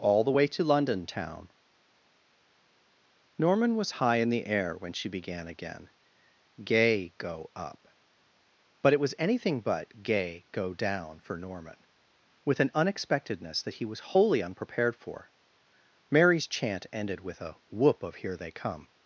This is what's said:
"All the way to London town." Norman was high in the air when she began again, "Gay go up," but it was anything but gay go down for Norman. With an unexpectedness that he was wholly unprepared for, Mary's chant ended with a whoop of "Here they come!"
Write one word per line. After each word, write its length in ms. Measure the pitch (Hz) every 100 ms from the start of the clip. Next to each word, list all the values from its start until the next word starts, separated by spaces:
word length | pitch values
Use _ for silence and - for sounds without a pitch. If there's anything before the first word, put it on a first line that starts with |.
"All 220 | 104 104
the 140 | 117 139
way 120 | 147
to 160 | -
London 420 | 160 147 135 98 87
town." 460 | - 80 80 85 _ _ _ _ _ _ _ _ _ _ _ _ _ _ _ _ _ _ -
Norman 380 | 160 202 233 226
was 240 | 202 -
high 160 | 123 117
in 140 | 117
the 160 | 120 -
air 320 | 104 90 82
when 160 | 87
she 160 | 85 104
began 360 | 92 87 87 82
again, 440 | 85 85 82 85 _ _ _ _ _ _ -
"Gay 480 | 101 113 113 107 87 _
go 320 | 90 82 80
up," 320 | - 78 73 _ _ _ _ _ _ _ _ _ _
but 140 | 143
it 60 | 143
was 140 | 143 -
anything 420 | 165 247 202 131
but 420 | 110 85 80 110
gay 440 | 101 107 90 85 _
go 200 | - 92
down 480 | 90 104 98 80 78
for 160 | - 85
Norman. 500 | 90 90 80 - _ _ _ _ _ _ -
With 140 | 135
an 100 | 139
unexpectedness 880 | 156 180 202 - 143 - 95 85 -
that 120 | -
he 120 | - 113
was 280 | 110 -
wholly 320 | 185 220 139
unprepared 520 | 87 92 98 - 120
for, 360 | - - 78 - _ _ _ _ _ _ _ _
Mary's 340 | 143 175 170
chant 400 | - - 120 95 -
ended 280 | 110 104 90
with 200 | 90 85
a 160 | 85 - _
whoop 320 | 101 139 -
of 140 | 90 -
"Here 200 | 95 90
they 140 | 82
come!" 380 | - 117 80 69 _